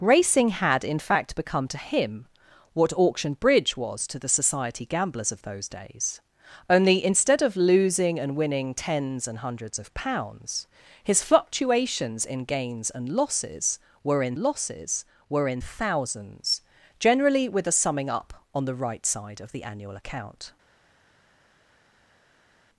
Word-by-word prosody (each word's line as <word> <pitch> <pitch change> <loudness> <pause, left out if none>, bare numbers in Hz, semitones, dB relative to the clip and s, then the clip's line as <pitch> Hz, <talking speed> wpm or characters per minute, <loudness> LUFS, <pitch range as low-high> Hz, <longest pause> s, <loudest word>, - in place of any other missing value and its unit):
Racing 260 - +6
had, 130 -10 +2
in 150 +1 -2
fact, 155 - 0
become 155 -4 -3
to - - -8
him 110 +3 -3 0.5
what 165 0 +3
Auction 165 -4 +1
Bridge 260 - +4
was - - -4
to - - -9
the 135 0 -9
Society 130 -3 +2
gamblers 145 - -2
of 105 -3 -14
those 100 0 -9
days, - - -5 0.5
only 185 0 +6
instead 270 - +5
of 255 -8 +1
losing 180 -2 +4
and 140 -1 -4
winning 140 -4 -2
tens 135 -5 -3
and 115 -1 -9
hundreds 115 -2 -7
of 105 0 -17
pounds, 265 -1 -5 0.4
his 200 -1 +5
fluctuations 245 - +2
in 130 -1 -7
gains 120 -5 -4
and 125 0 -9
losses 280 - 0 0.3
were 145 -1 +1
in 125 -1 -3
losses 285 +3 -2 0.3
were 145 -2 0
in 125 -1 -4
thousands, 125 - -3 0.4
generally 265 +2 +4
with 195 -4 -2
a 170 - -1
summing 145 -5 +3
up - - -7
on 135 -1 -2
the 130 - -4
right 120 -4 -5
side 105 -1 -2
of - - -16
the - - -10
annual 100 -1 -12
account. 100 - -12
145 Hz, 140 wpm, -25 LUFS, 125-190 Hz, 0.5 s, Racing